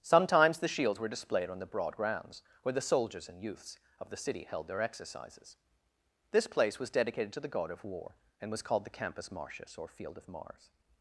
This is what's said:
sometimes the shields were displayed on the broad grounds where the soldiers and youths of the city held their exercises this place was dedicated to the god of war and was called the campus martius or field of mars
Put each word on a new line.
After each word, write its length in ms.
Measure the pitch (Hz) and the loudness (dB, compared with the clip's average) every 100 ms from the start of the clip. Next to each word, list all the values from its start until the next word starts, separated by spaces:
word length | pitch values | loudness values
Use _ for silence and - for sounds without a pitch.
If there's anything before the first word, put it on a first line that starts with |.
sometimes 560 | - 170 185 165 160 165 | 8 6 8 8 8 6
the 100 | 165 | -2
shields 320 | - 123 101 | 2 2 2
were 80 | 110 | -2
displayed 420 | 120 - 101 90 | -4 0 0 0
on 100 | 92 | -4
the 60 | |
broad 300 | 92 107 82 | -4 0 -2
grounds 500 | - 107 95 90 - _ _ | 0 -2 -2 -6 -18 _ _
where 100 | 131 | -2
the 80 | 131 | -2
soldiers 480 | - 147 113 92 - | 2 2 2 -6 -12
and 140 | 90 | -8
youths 360 | 107 - - - _ _ | -8 -8 -12 -18 _ _
of 100 | - | -12
the 80 | 101 | -6
city 280 | - 98 | -4 -6
held 220 | - 85 80 | -6 -8 -6
their 140 | 95 | -4
exercises 760 | 113 - 90 - 60 - - - _ _ _ _ _ _ _ | -4 -4 -12 -12 -14 -18 -20 -20 _ _ _ _ _ _ _
this 160 | 214 226 | 2 4
place 320 | - 107 - | 2 2 2
was 120 | 123 | 0
dedicated 420 | 131 117 123 104 | 2 2 0 -4
to 80 | - | -4
the 60 | 143 | -4
god 240 | 101 82 | -2 -4
of 120 | 85 | -6
war 320 | 104 90 82 - _ _ | -8 -10 -10 -16 _ _
and 100 | 107 | -6
was 100 | 110 | -6
called 240 | - 107 | 0 0
the 60 | 101 | 0
campus 400 | - 98 - - | -6 -6 -6 -10
martius 460 | 90 71 - - - | -10 -10 -12 -14 -12
or 100 | 80 | -12
field 300 | - 78 - | -10 -12 -12
of 120 | - | -12
mars 400 | 85 - - - _ _ _ | -12 -12 -16 -20 _ _ _